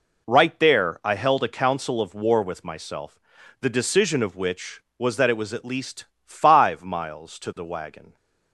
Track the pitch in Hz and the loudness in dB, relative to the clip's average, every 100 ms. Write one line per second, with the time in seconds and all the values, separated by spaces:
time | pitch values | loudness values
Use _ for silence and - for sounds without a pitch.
0 | _ _ - 127 165 _ 160 123 87 80 | _ _ 2 4 4 _ 4 4 2 -2
1 | 107 101 135 135 120 - 131 135 - 120 | -4 -2 0 0 -2 -2 -2 0 -4 -4
2 | 98 104 107 113 92 - 87 80 - 78 | -4 -4 2 2 0 -8 -10 -12 -10 -12
3 | 73 _ _ _ - _ 127 123 117 185 | -12 _ _ _ -20 _ -4 -2 0 0
4 | 202 147 104 90 90 90 - - _ _ | 2 0 -2 -2 -6 -6 -12 -18 _ _
5 | 123 110 123 113 104 117 123 131 131 - | -4 0 0 0 -6 -8 -8 -10 -10 -18
6 | - _ _ - 151 156 107 82 92 87 | -20 _ _ 2 6 6 4 -2 -8 -8
7 | 80 76 80 - - 92 85 85 76 73 | -8 -12 -18 -14 -14 -12 -10 -10 -12 -18
8 | 85 _ _ _ _ | -20 _ _ _ _